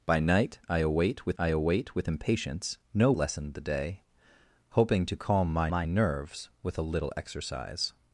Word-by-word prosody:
By 80 -1 +4
night, 90 +8 +3
I 85 -1 +1
await 80 +5 +1
with 90 - -2
I 85 -2 +1
await 80 +5 +1
with 90 - -2
impatience 80 -2 -2 0.2
no - - +6
lessened 75 -1 -2
the - - -10
day, 75 +6 -4 0.7
hoping 110 -6 +4
to - - -3
calm 95 -5 +2
my 80 0 +1
my 85 0 0
nerves 80 -6 -1
with - - -4
a 80 0 -3
little 80 -3 -2
exercise. - - -4
85 Hz, 170 wpm, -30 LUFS, 80-90 Hz, 0.7 s, no